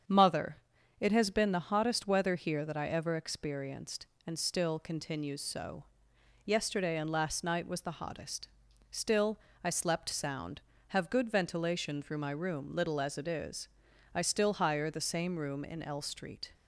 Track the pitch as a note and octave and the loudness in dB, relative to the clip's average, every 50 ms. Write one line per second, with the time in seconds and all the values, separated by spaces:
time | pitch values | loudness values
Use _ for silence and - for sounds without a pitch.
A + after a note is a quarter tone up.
0 | _ - G3 G3 G3 F#3 E3 D3+ - - D3+ - _ _ _ _ _ _ _ _ | _ 4 8 8 8 8 8 2 -2 -2 -8 -14 _ _ _ _ _ _ _ _
1 | - G#3 G3+ A#3 A3+ G3 F#3+ G#3+ G#3+ G3+ F#3 F3 D#3 - G#3 G#3 A3 B3 A#3 - | 0 4 4 4 4 4 4 2 2 4 2 0 0 0 2 2 2 2 0 -2
2 | - G3 G3 F#3+ F#3 F#3+ F3+ E3 - E3+ D#3 D3 D3+ D3+ D3 D3+ D3 - D#3+ E3 | 0 2 2 2 4 2 -2 0 -2 -2 -2 -2 -2 -2 -2 -2 -2 0 0 0
3 | D#3+ E3+ E3 D#3+ - - - - - D3+ C#3+ C#3 C#3 C3+ C3+ B2 B2+ - - - | 0 0 -2 -2 -4 -6 -8 -6 -4 -6 -4 -4 -6 -6 -8 -10 -10 -10 -10 -12
4 | - _ _ _ _ - E3 D#3+ - - - F#3 F3 E3 D#3+ D#3+ _ - E3 D#3 | -12 _ _ _ _ -8 -4 -2 -2 0 0 2 2 2 0 -2 _ -6 -6 -6
5 | - - D#3+ D3+ D3 C#3+ C#3 D3 - - - - E2 E2 - - - _ _ _ | -4 -4 -4 -4 -4 -4 -4 -6 -6 -6 -6 -6 -6 -6 -8 -10 -14 _ _ _
6 | _ _ _ _ _ - _ _ _ - G#3 A3 - - - G#3+ F#3 E3+ E3 D#3 | _ _ _ _ _ -20 _ _ _ 2 2 2 2 0 -2 0 0 2 0 0
7 | D3+ D#3 D#3+ D#3+ D#3 D#3 - - - F3 E3+ F3 E3+ - F3+ F3 - F3 D#3 - | 0 0 2 0 0 0 -2 -2 0 0 0 0 0 -4 -6 -6 -6 -8 -8 -6
8 | E3 - - - C#3 - - - - - _ _ _ _ _ - - _ - - | -8 -8 -8 -10 -10 -8 -8 -10 -10 -12 _ _ _ _ _ -20 -20 _ -8 -4
9 | - - A3 G#3 G#3 G#3+ G#3+ - - - - - - F3+ E3 - - F3+ E3 - | 2 2 4 4 4 2 0 -4 -12 -20 -18 -4 -4 -2 -2 0 2 2 2 2
10 | - - - - - C#3+ C#3 B2+ E2+ F2 D3 - _ _ _ _ _ _ - G3 | 0 -6 -4 -2 -2 -2 -4 -4 -6 -8 -10 -12 _ _ _ _ _ _ 2 2
11 | F3 - - B3+ C4 A3+ - G3+ F3 E3+ - E3+ E3 E3+ F3 F3 - - D3 C#3+ | 2 4 2 2 2 4 2 2 2 2 0 0 0 2 0 0 -2 -4 -4 -4
12 | C#3+ - D3+ D3+ D3 C#3+ C#3+ D3 F3 F#3 E3+ C#3 C#3 D#3 D#3 E3+ F3 E3 D3+ C#3+ | -4 -4 -4 -4 -2 -2 -4 -2 -2 -2 -2 -4 -6 -4 0 0 0 2 2 0
13 | C#3 C#3+ - D3 C#3+ E3+ E3+ D3 D#2+ D2+ - - - - _ - _ _ _ - | 0 -2 -2 -4 -4 -4 -4 -4 -4 -6 -8 -10 -12 -12 _ -20 _ _ _ -20
14 | - _ - F3 E3+ - - - G#3 G#3 G3+ - F#3 D#3 D3+ D3 D3+ D#3+ D3+ D#3+ | -20 _ -4 -2 0 0 2 4 4 4 4 4 2 2 2 2 0 -2 -2 -2
15 | - - - E3+ E3+ F3+ F3+ E3 D3 C#3+ C#3 C#3+ C#3+ - E3 E3 - D3+ C#3+ C#3+ | -4 -2 0 0 0 0 -2 -2 -2 -2 -4 -4 -6 -6 -6 -8 -6 -6 -6 -6
16 | D3 - - - - - G#2+ - - - - _ _ | -6 -8 -8 -8 -10 -12 -10 -12 -12 -14 -14 _ _